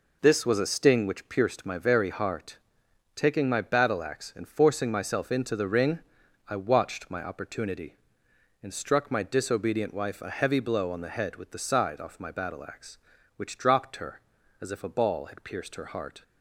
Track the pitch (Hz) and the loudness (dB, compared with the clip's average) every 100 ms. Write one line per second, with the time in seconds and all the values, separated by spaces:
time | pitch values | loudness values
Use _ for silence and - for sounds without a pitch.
0 | _ _ 143 156 123 104 92 - 139 123 | _ _ 6 6 2 2 2 6 6 6
1 | 98 92 - - 107 - 95 90 104 120 | 2 -4 -4 0 0 0 -8 -2 2 2
2 | 95 - 101 82 - - _ _ _ _ | 2 -2 -4 -4 -10 -20 _ _ _ _
3 | _ - 147 151 135 120 95 123 123 95 | _ 0 0 2 0 0 2 2 2 0
4 | 80 73 - - - - 151 - 123 107 | -4 -10 -16 -16 -12 4 6 6 -2 -2
5 | 95 104 85 127 123 107 98 113 135 165 | -2 -4 -2 -4 -2 -2 0 2 2 0
6 | _ _ _ _ - 101 98 123 101 - | _ _ _ _ -10 -8 2 2 2 -8
7 | - 90 90 - 98 - 107 87 78 _ | -10 -8 -8 -10 -10 -6 -6 -6 -10 _
8 | _ _ _ _ _ _ 101 - - 143 | _ _ _ _ _ _ -14 -12 0 0
9 | - 120 92 131 123 117 113 107 104 98 | 0 -4 0 0 0 0 0 0 -2 -4
10 | 101 - 92 - 139 139 117 113 90 87 | -6 -6 -10 -2 0 2 0 0 0 -4
11 | 87 120 95 - 95 - - 131 90 76 | -8 -4 -6 -6 -14 -10 0 2 0 -4
12 | 85 - 87 87 92 76 73 - - - | -12 -12 -8 -6 -6 -8 -14 -16 -20 -20
13 | _ _ _ - 101 - 127 131 - - | _ _ _ -10 -10 0 4 4 2 -12
14 | 73 - _ _ _ _ 95 98 90 98 | -12 -14 _ _ _ _ -10 -8 -4 2
15 | 113 82 71 - - 98 - - 80 98 | 2 0 -6 -14 -8 -8 -8 -12 -8 -8
16 | 71 - _ _ | -8 -12 _ _